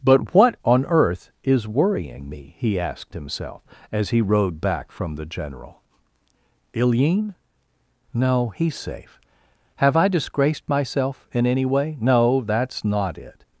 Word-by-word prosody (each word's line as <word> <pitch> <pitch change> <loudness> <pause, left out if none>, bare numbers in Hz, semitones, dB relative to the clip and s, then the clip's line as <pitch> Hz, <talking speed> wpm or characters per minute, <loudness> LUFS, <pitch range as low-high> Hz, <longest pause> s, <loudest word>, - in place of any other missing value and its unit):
"But 135 +4 +4
what 220 +6 +7
on 125 +3 +4
earth 145 - +1
is 130 -5 +2
worrying 125 - -1
me?" 70 -1 -14
he 105 -6 -1
asked 90 - -7
himself 70 - -8 0.3
as 105 -1 -1
he 115 -1 +3
rode 100 -6 +1
back - - -3
from 80 -2 -6
the 75 +1 -8
general. 70 -5 -10 0.9
"Ilyín? 145 - +1 0.8
No, 125 0 +1
he's 165 +7 -2
safe. - - -11 0.6
Have 140 +2 +3
I 165 +4 +5
disgraced 150 -5 -1
myself 135 -1 -2
in 120 -1 +1
any 130 +2 +1
way? 140 +4 0
No, 125 +2 +4
that's 115 +3 -2
not 105 -4 -1
it." - - -17
125 Hz, 140 wpm, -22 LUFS, 105-140 Hz, 0.9 s, what